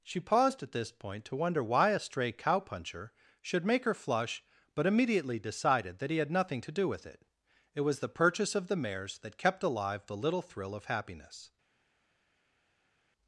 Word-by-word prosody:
She 180 - -5
paused 255 +9 +4
at - - -11
this 115 -1 -4
point 105 -2 -11
to - - -7
wonder 165 0 +1
why 125 - +5
a 200 - +2
stray 125 -6 -2
cowpuncher - - -2 0.3
should 180 -1 -1
make 245 +5 +3
her 225 -3 +2
flush 115 -8 -2 0.3
but 150 - 0
immediately 190 - +3
decided 110 -3 +1
that 135 - -5
he 160 - +1
had 155 0 0
nothing 180 -9 0
to 160 - -11
do 190 +3 +1
with - - -5
it; - - -19 0.5
it 145 - -2
was 145 -1 +1
the - - -3
purchase 175 +5 +3
of 190 -3 -1
the 205 - 0
mares 100 -7 -5
that 110 - -13
kept 190 +1 +2
alive 105 - -2
the 105 - -8
little 160 - 0
thrill 100 - -9
of 105 - -10
happiness. - - -7
150 Hz, 185 wpm, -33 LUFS, 110-185 Hz, 0.5 s, why